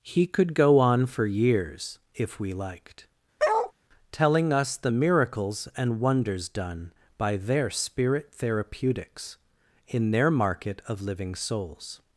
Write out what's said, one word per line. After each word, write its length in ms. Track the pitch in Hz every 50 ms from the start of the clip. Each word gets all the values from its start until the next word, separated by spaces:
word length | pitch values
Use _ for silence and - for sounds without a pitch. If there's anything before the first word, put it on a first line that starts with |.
He 240 | _ - - 170 180
could 300 | 175 - - 185 170 151
go 240 | - 147 147 143 139
on 260 | 127 123 120 123 127
for 220 | 127 - - 113
years, 720 | 104 101 104 117 123 117 101 87 76 69 - - - - _ _ _ _
if 240 | - 117 - - -
we 140 | 107 95 92
liked, 520 | 95 98 95 90 - _ - - - - _ _ _ _ _ _ _ 587 587 427 440 466 - _ _ _ _ _ _ _ _
telling 400 | - - 160 151 151 165 165 160
us 240 | 143 139 139 - -
the 160 | - - 127
miracles 800 | 117 120 147 170 180 160 131 - - 110 101 98 107 - - - _
and 220 | - 127 123 117 110
wonders 500 | 120 131 135 131 117 104 95 92 87 -
done 440 | _ 104 92 90 87 82 85 85 _ _ _ _ _
by 200 | - 113 104 104
their 320 | 98 95 110 131 151 135 104
spirit 640 | - - - - _ - 127 127 139 147 - _
therapeutics 1040 | - - 127 117 110 107 104 _ - - - 131 120 104 87 _ _ - - - - _ _ _ _ _ _ _ _ _ _
in 220 | - - 120 113 110
their 220 | 110 113 135 160
market 500 | 165 131 104 98 85 - - 104 98 - _
of 160 | - 113 95 98
living 320 | 101 98 90 98 92 90
souls. 640 | - - - 117 107 95 82 73 _ - - - - _ _ _